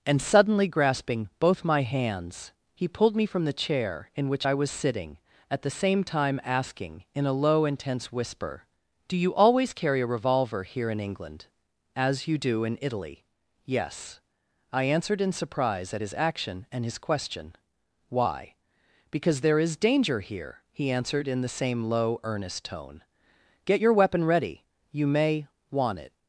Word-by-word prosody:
And 145 0 +4
suddenly 205 +7 +6
grasping 130 - 0
both 175 +2 +4
my 155 -4 +3
hands, 110 -9 -4 0.2
he 180 - -3
pulled 215 +6 +3
me 220 -1 +2
from 185 -4 -2
the 145 - -1
chair 130 -8 -2
in 140 -2 -2
which 140 0 0
I 135 0 +3
was 140 -1 0
sitting, 105 - -3 0.3
at 140 - -3
the 140 - -2
same 195 +3 +1
time 140 -5 0
asking 125 -10 -4
in 140 0 0
a 135 - +1
low 155 +3 +4
intense 130 -5 -4
whisper: 120 -1 -6 0.4
"Do 180 - -1
you 180 +1 +1
always 240 +4 +6
carry 140 -6 0
a 125 - 0
revolver 125 -2 0
here 115 +5 -5
in 105 -1 -3
England, 95 -6 -10 0.5
as 135 +3 0
you 155 -1 +1
do 120 -5 0
in 115 +1 -3
Italy?" 115 -9 -7 0.4
"Yes," - - -5 0.5
I 130 +1 0
answered 165 +9 +1
in 190 -1 +1
surprise 115 - -3
at 110 0 -4
his 105 -2 -6
action 155 - -3
and 125 -2 -5
his 115 - -6
question. 80 +3 -4 0.5
"Why?" - - -1 0.6
"Because 155 -2 0
there 155 0 +4
is 160 -1 +1
danger 235 - +3
here," 95 - -11
he 140 -3 -3
answered 130 +3 -1
in 130 -1 -1
the 125 -2 -5
same 120 -3 -1
low 115 0 0
earnest 100 -7 -5
tone. - - -12 0.6
"Get 195 +3 +3
your 230 +1 +6
weapon 190 -5 +5
ready. 170 0 +1 0.3
You 150 -1 -1
may 150 +1 +2 0.2
want 125 -9 0
it." - - -17
140 Hz, 170 wpm, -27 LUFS, 115-160 Hz, 0.6 s, suddenly